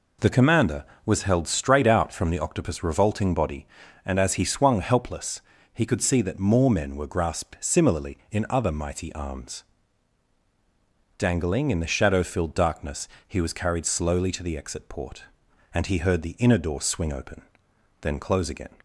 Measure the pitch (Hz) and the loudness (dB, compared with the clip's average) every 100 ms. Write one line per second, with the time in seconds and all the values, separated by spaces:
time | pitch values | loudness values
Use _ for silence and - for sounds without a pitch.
0 | _ _ 104 - 135 165 95 73 - - | _ _ 2 4 6 6 4 -2 -10 -10
1 | - 104 101 90 80 - - 135 113 110 | -2 0 2 2 2 -4 2 4 6 4
2 | 78 - 85 82 80 - 85 80 85 80 | 2 -2 -2 0 -4 -6 -8 -4 -2 2
3 | 104 - 95 82 73 71 - - - - | 2 2 0 0 -2 -4 -14 -20 -20 -12
4 | - 95 95 - 92 - 139 110 - 123 | -2 0 0 0 -2 2 2 2 2 0
5 | - 82 - - _ _ _ - 113 95 | 0 -10 -10 -12 _ _ _ -4 -2 0
6 | - 131 92 - 98 120 135 92 71 71 | 2 2 0 0 4 4 6 2 -2 -8
7 | 73 90 85 - - - - 180 151 80 | -4 -2 -2 -4 -12 -10 0 4 4 2
8 | 69 69 _ 104 110 131 104 76 71 - | -4 -12 _ -4 -2 -2 -2 -4 -6 -8
9 | 80 76 71 65 60 - _ _ _ _ | -10 -8 -8 -10 -12 -16 _ _ _ _
10 | _ _ _ _ _ _ _ _ _ _ | _ _ _ _ _ _ _ _ _ _
11 | _ _ 95 87 87 104 147 90 82 - | _ _ 0 0 0 0 0 -2 -2 0
12 | 104 92 87 90 82 85 82 - 73 73 | 2 2 0 -2 -4 0 0 0 -10 -12
13 | - - _ 95 82 - 90 85 80 - | -14 -16 _ -4 -2 -2 -2 -2 -4 -2
14 | 85 90 92 - 87 76 - - _ - | 0 0 0 -4 -6 -6 -8 -14 _ -12
15 | 65 - - _ _ _ _ 87 85 92 | -12 -14 -20 _ _ _ _ -4 0 0
16 | 95 87 85 - 120 110 78 69 - - | 2 0 -2 0 4 4 2 -4 -4 -2
17 | 82 67 - - _ _ _ _ _ _ | -4 -4 -10 -18 _ _ _ _ _ _
18 | 80 71 - 95 82 67 - - | -6 -6 -2 -2 -2 -8 -14 -16